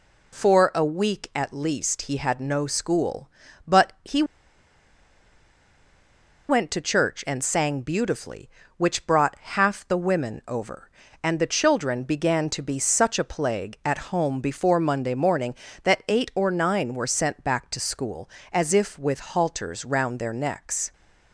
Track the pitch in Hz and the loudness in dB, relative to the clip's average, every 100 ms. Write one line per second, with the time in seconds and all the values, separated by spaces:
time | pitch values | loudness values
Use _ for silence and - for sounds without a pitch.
0 | _ _ _ - 208 190 185 160 151 165 | _ _ _ 0 4 6 4 2 0 0
1 | 208 196 - 139 139 143 156 139 - - | -2 -2 -6 -6 -6 -4 -4 -2 -4 -6
2 | - 139 139 127 135 143 143 - - 170 | -6 -2 -2 -2 -2 -2 -2 -4 0 0
3 | 113 - - _ - - - 190 - _ | 0 -4 -14 _ -20 -20 2 4 4 _
4 | - 285 302 _ _ _ _ _ _ _ | -4 -2 -2 _ _ _ _ _ _ _
5 | _ _ _ _ _ _ _ _ _ _ | _ _ _ _ _ _ _ _ _ _
6 | _ _ _ _ - 254 160 170 - 202 | _ _ _ _ 2 2 2 -4 0 2
7 | 123 - - 131 - 170 147 143 127 180 | 2 0 -6 -4 0 0 0 -2 -2 -2
8 | 226 143 - 58 - _ - _ 175 - | 0 -2 -6 -16 -18 _ -20 _ 0 0
9 | - 160 147 - - - 196 202 - 180 | 2 4 4 0 -6 0 0 0 -2 -2
10 | 180 185 120 110 - 120 104 - - _ | 2 0 0 -8 -8 -8 -8 -14 -18 _
11 | - - 160 165 160 - 311 269 135 123 | -20 -6 -2 0 0 4 4 4 0 -2
12 | 127 151 165 165 156 - 139 135 - - | -2 0 2 2 0 -4 -4 -2 0 2
13 | - - 156 - 135 110 98 110 147 143 | 2 2 -4 -2 -2 -2 -6 -6 -4 -4
14 | - 180 151 135 135 - 185 175 160 139 | -2 0 0 0 -4 0 2 4 2 0
15 | 127 127 175 165 123 - - - 185 190 | 0 0 2 2 -2 -6 -18 -4 0 0
16 | - 214 - - 196 180 170 202 127 127 | 2 0 0 0 0 2 2 2 -2 -2
17 | 123 - 151 - 143 123 _ 127 - - | -2 0 -2 -2 -2 -2 _ -8 -6 -4
18 | 120 80 95 - - 180 156 202 202 - | -6 -6 -14 -20 -4 -2 2 2 2 -4
19 | 143 135 - 180 170 - 87 85 120 135 | -2 -2 -2 0 0 -2 -8 -8 -2 0
20 | 131 123 120 113 143 - - - - _ | 0 -2 -4 -2 -4 -6 -8 -6 -6 _
21 | _ _ _ | _ _ _